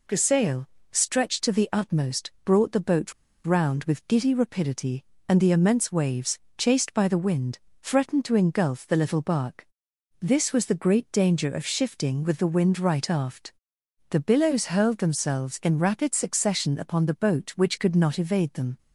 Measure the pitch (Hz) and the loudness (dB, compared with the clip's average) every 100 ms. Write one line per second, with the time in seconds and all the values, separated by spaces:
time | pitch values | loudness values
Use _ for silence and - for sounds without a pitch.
0 | - 196 - 277 196 131 135 - - - | -4 -2 2 2 2 -2 -8 -18 -8 -4
1 | - 254 240 - - 202 202 208 202 160 | -2 -2 -2 -2 0 0 0 -2 0 -2
2 | 131 131 - _ - 190 220 214 175 165 | -2 -6 -10 _ 2 2 4 0 0 0
3 | - - _ _ 160 175 151 135 160 151 | 0 -14 _ _ 0 2 2 0 -2 -4
4 | - 233 262 247 240 - 147 131 131 127 | 0 0 2 0 -2 -2 -4 -4 -6 -6
5 | _ - - 185 185 170 185 240 - 175 | _ -18 0 4 4 4 4 2 -2 -2
6 | 143 127 131 - - - - 254 - - | -2 -2 -6 -10 -12 -4 0 0 0 0
7 | 196 180 196 156 127 - _ - - 269 | 0 0 0 -2 -4 -8 _ -18 -2 0
8 | 269 294 240 226 175 185 160 127 - 165 | 0 -2 0 2 2 2 -2 -2 -2 0
9 | 156 160 147 160 127 - _ _ _ _ | 0 -2 -2 -2 -4 -10 _ _ _ _
10 | _ _ 175 285 - 254 - 185 185 214 | _ _ 0 0 2 -2 0 0 2 2
11 | - 208 185 170 147 160 - - 262 - | 0 0 2 2 -2 -4 -6 -4 -4 -2
12 | 143 135 156 151 180 175 175 185 185 147 | -4 -2 -2 0 0 2 2 2 0 -2
13 | - 165 131 - - _ _ _ _ _ | -2 -2 -4 -8 -20 _ _ _ _ _
14 | _ 160 143 254 320 262 - 180 220 220 | _ -2 2 2 4 0 -2 0 0 0
15 | 175 151 151 135 131 - 170 151 180 214 | -2 -2 -2 -2 -4 -4 -2 2 0 0
16 | 294 - 214 - 208 185 151 143 - 170 | -4 -2 -4 -2 -2 -2 -2 -4 -2 0
17 | 165 156 214 151 - - 185 - 196 175 | 0 0 0 0 -4 -2 -2 0 2 2
18 | 160 143 170 196 165 - 127 127 _ | 2 0 -2 0 -2 -4 -6 -8 _